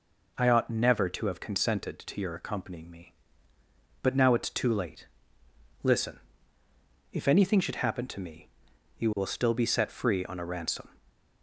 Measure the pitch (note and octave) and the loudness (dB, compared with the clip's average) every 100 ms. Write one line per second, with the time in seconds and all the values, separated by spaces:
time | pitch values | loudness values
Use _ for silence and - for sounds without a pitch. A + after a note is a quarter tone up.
0 | _ _ _ - B2 A#2 - A2+ A#2+ A#2+ | _ _ _ 0 4 4 2 0 2 4
1 | F#2 - G#2+ F2 - G2 - G#2 - D#2+ | 0 0 -4 -4 -6 -2 0 -2 -4 -10
2 | - - F#2 E2+ - G2+ F#2 E2+ E2+ E2+ | -10 -6 -6 -6 -6 -6 -6 -12 -12 -16
3 | F2 _ _ _ _ _ _ _ _ _ | -20 _ _ _ _ _ _ _ _ _
4 | C3 C3 C3 A#2+ - - B2+ G#2+ F2 - | 0 4 4 4 0 -2 0 0 -2 -10
5 | - _ _ _ - _ - _ B2+ A#2+ | -20 _ _ _ -20 _ -20 _ 2 2
6 | - - _ _ _ _ _ _ _ _ | 0 -12 _ _ _ _ _ _ _ _
7 | _ D#3+ - E3 F#3+ G#3 - - A#2+ A#2 | _ -2 4 4 6 2 0 -2 -2 -2
8 | - - F2+ D#2+ - _ _ _ _ _ | -8 -8 -10 -12 -20 _ _ _ _ _
9 | A2+ G#2 F#2+ - A#2+ A#2 A#2 - A2 - | -2 0 -4 0 2 2 0 0 -2 0
10 | B2 F#2+ F2+ F2+ E2+ F2 D#2 - - - | 0 0 -2 -6 -6 -6 -6 -8 -12 -20
11 | _ _ _ _ | _ _ _ _